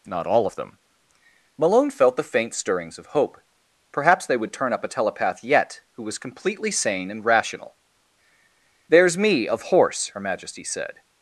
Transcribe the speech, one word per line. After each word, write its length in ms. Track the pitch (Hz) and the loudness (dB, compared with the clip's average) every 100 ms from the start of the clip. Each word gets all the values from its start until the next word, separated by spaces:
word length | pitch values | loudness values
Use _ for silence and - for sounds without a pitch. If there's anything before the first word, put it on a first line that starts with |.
"Not 200 | - 90 82 | -6 -6 2
all 200 | 110 | 2
of 100 | 95 | 2
them?" 240 | - 52 _ _ _ _ _ _ _ _ - | -6 -12 _ _ _ _ _ _ _ _ -2
Malone 340 | 160 226 285 | 2 2 2
felt 260 | - 127 127 | 2 2 2
the 80 | |
faint 300 | 151 120 113 | -2 -4 -2
stirrings 440 | - - 90 82 - | -6 -4 -4 -6 -16
of 100 | - | -4
hope. 300 | 147 123 - _ _ _ _ _ | 0 0 -4 _ _ _ _ _
Perhaps 340 | - 147 180 - | 0 2 2 0
they 120 | 127 | -2
would 160 | 107 | -2
turn 200 | - 131 | -4 -4
up 100 | 107 | -4
a 40 | 110 | -4
telepath 560 | - 107 - 101 - | -2 -2 0 -4 -4
yet 380 | 117 139 - - _ | 2 2 2 -8 _
who 100 | - | -12
was 140 | 107 - | -10 -10
completely 520 | 127 - 190 214 214 | -12 -8 -6 -4 -4
sane 400 | 196 - 95 92 | -2 -2 -2 -6
and 160 | 110 107 | -4 4
rational. 520 | 113 - - - _ _ _ _ _ _ _ _ _ _ _ _ | 4 2 -12 -16 _ _ _ _ _ _ _ _ _ _ _ _
"There's 300 | 160 180 170 | 6 6 2
me, 300 | 214 156 104 | 0 0 0
of 160 | 113 | -4
horse," 460 | - 180 127 - - | 2 4 4 0 -10
Her 100 | 101 | -8
Majesty 440 | 98 90 - - | -6 -6 -10 -14
said. 360 | - - - - _ _ | -10 -8 -10 -14 _ _